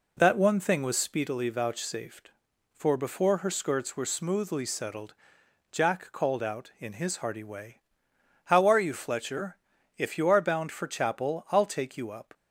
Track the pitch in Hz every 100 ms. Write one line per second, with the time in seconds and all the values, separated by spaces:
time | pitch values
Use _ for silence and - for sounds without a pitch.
0 | _ - 175 - 196 208 - 165 131 120
1 | - 156 143 127 120 113 120 117 - 113
2 | 113 - - _ _ _ _ _ 156 139
3 | 131 - 185 190 190 - - 135 127 -
4 | 123 - 165 202 202 151 120 - 110 107
5 | 107 _ _ _ _ _ _ - 165 180
6 | - - 143 131 110 107 - _ 117 101
7 | 175 - 120 107 107 101 107 _ _ _
8 | _ _ _ _ - 180 190 220 175 127
9 | - 117 - 135 190 - _ _ _ -
10 | - - 160 202 175 160 160 - 165 -
11 | 120 - 131 160 - 196 202 - 131 -
12 | 113 107 - - _